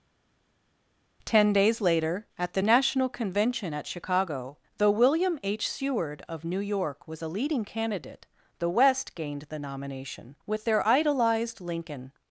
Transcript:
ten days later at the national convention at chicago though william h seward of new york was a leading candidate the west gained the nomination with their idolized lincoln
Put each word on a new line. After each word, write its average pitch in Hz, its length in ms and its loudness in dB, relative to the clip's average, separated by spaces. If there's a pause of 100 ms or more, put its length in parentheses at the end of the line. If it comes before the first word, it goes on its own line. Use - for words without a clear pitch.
(1200)
ten 208 280 4
days 202 280 4
later 170 440 2 (140)
at 180 160 -4
the 190 80 2
national 254 480 2
convention 208 640 -2
at 147 160 -6
chicago 165 680 -2 (200)
though 208 160 4
william 311 500 4
h 202 260 -4
seward 185 600 -4
of 156 160 -8
new 180 160 -2
york 196 480 -2
was 160 120 -8
a 160 60 -4
leading 233 380 -2
candidate 214 600 -6 (360)
the 170 100 0
west 262 440 2
gained 147 340 -6
the 151 100 -8
nomination 139 800 -8 (100)
with 214 160 -2
their 220 260 0
idolized 233 720 2
lincoln 165 540 -6 (180)